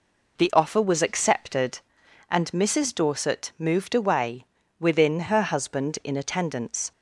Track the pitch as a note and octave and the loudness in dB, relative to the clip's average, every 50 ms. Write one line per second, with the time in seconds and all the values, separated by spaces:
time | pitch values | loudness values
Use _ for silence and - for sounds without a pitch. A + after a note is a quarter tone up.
0 | _ _ _ _ _ _ _ - - F3+ - D#3+ D#3+ - - A3 A3 F#3+ F3 D3+ | _ _ _ _ _ _ _ 0 0 4 6 4 4 4 0 0 2 2 2 2
1 | D#3+ - - - - - - - _ - - C3+ C3 B2+ - - _ _ _ _ | 0 -2 -2 0 2 2 2 2 _ -6 -2 -2 -2 -2 -4 -12 _ _ _ _
2 | _ _ - - - _ - F3 E3 - - F3 G3 G#3+ - D4+ D4 B3 - - | _ _ -20 -20 -6 _ 0 0 0 0 0 0 0 0 0 -2 -4 -4 -2 0
3 | E3 D3 C#3+ - - D3+ - - - - _ - D#3+ D#3+ E3 F#3+ G3 - - B3 | 0 0 0 0 -2 -2 -2 -4 -8 -16 _ -4 -2 0 0 0 0 0 -2 0
4 | G#3 G3 E3+ C#3 B2 A#2 A#2+ B2+ - _ _ _ _ _ _ _ D#3+ E3+ D#3 D#3+ | 2 2 0 0 0 -4 -6 -12 -16 _ _ _ _ _ _ _ 0 2 4 6
5 | D#3 D3 D3+ E3+ E3+ C3 G#3+ G#3+ F#3+ - E3+ - - - - C#3 C3+ D3 D#3 - | 4 4 4 -2 0 2 2 2 2 2 -2 -4 -4 -4 -4 -2 -2 -2 -4 -6
6 | _ - C#3 C#3 C#3+ - - F#3 F3+ D#3+ C#3 B2 A#2 A2+ - - - - _ _ | _ -4 -4 -4 -4 -4 -4 -2 -2 -2 -4 -6 -6 -6 -8 -8 -8 -10 _ _